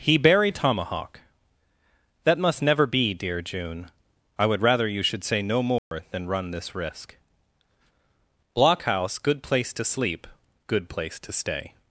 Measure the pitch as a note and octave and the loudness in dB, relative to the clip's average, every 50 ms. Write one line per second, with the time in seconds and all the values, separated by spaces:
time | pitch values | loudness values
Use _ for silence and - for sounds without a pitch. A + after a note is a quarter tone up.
0 | - - D#3 D3+ C3+ D#3 F3+ G3+ G#3 G3+ F#3+ - - C#3 A#2 F#2+ E2+ - F#2 E2 | 4 2 2 6 6 6 6 6 2 0 -2 0 0 0 0 0 -4 -4 -6 -8
1 | D2+ - - - - _ _ _ _ _ _ _ _ _ _ _ _ _ _ _ | -8 -10 -16 -20 -20 _ _ _ _ _ _ _ _ _ _ _ _ _ _ _
2 | _ _ _ _ _ - - - F#3 F3 - - D3 D3 D3+ D3 D3 A#2+ B2+ C3 | _ _ _ _ _ 2 2 4 2 0 0 2 2 2 4 4 2 2 2 0
3 | B2 G#2+ F#2+ F2 - F2+ F2 F2 E2+ - - F#2 F2 E2 E2 E2+ F2 - _ _ | 0 0 -2 -4 -4 -4 -4 -4 -6 -6 -8 -6 -6 -6 -8 -10 -12 -14 _ _
4 | _ _ _ _ _ _ _ - G2+ A2 G#2+ F#2+ G#2+ A#2 B2+ A#2 A#2 G#2+ G2+ G2+ | _ _ _ _ _ _ _ 0 2 2 2 4 4 4 4 4 2 -2 -2 -2
5 | F#2+ - - G2 - - A#2 G#2 G2+ G2+ A2 B2 B2 B2 B2+ A#2 _ _ - - | -2 -2 -4 -4 -4 -2 -2 -2 0 0 0 0 0 0 -2 -2 _ _ -10 -10
6 | - _ - F#2 F2 F2 F#2+ F#2+ F#2 F2 E2+ E2+ - - - F#2 E2+ D#2 - - | -8 _ -8 -8 -4 -2 -2 -2 -2 -4 -6 -8 -8 -8 -8 -6 -6 -6 -8 -10
7 | - - - _ _ _ _ _ _ _ _ _ _ _ _ _ _ _ _ _ | -20 -20 -20 _ _ _ _ _ _ _ _ _ _ _ _ _ _ _ _ _
8 | _ _ _ _ _ _ _ _ _ _ _ A#2+ B2+ D#3+ F3 - - A#2+ A2 A2+ | _ _ _ _ _ _ _ _ _ _ _ 6 6 6 6 4 0 0 0 0
9 | G#2 F#2+ - - - C#3+ D3 C#3 - - C#3 B2+ A#2+ - - - A2 - - C3+ | 0 -2 -4 -2 0 0 0 0 0 0 0 0 0 -2 -6 -6 -6 -4 -2 -2
10 | B2+ F#2+ E2 - - - - _ _ _ _ _ _ - A2 G2+ F2 - - - | -2 -2 -2 -6 -10 -20 -20 _ _ _ _ _ _ -2 -2 -2 -2 -2 -6 -6
11 | D#2+ D#2+ - - - - - - - - D#2+ C#2+ C#2+ - _ _ _ _ | -6 -6 -8 -12 -12 -8 -8 -6 -4 -4 -6 -6 -8 -12 _ _ _ _